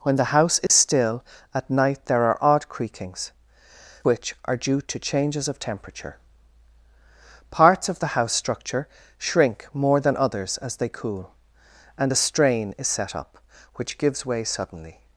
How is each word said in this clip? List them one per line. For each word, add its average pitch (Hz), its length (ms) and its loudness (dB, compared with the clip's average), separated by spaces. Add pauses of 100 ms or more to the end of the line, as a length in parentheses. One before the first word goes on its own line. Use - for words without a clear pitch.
When 135 120 2
the 131 180 0
house 156 260 4
is - 140 0
still 120 500 2 (300)
at - 160 -4
night 135 380 0
there 120 160 4
are 113 200 2
odd 147 240 4
creakings, - 640 -10 (720)
which - 300 0 (100)
are 127 120 -2
due 135 260 0
to - 160 -10
changes 147 500 -2
of 139 100 -8
temperature. - 600 -10 (1300)
Parts 175 400 4
of 180 100 -6
the 147 140 -2
house 117 200 0
structure - 540 -4 (300)
shrink 139 560 2
more 139 280 2
than 139 160 2
others 107 420 -2
as 127 180 -10
they 120 120 -4
cool, 98 420 -8 (680)
and 135 160 0
a 131 40 0
strain 120 640 2
is - 120 -6
set - 260 -4
up - 220 -10 (380)
which - 220 -8
gives 139 280 -2
way 120 180 -4
suddenly. 82 560 -10 (160)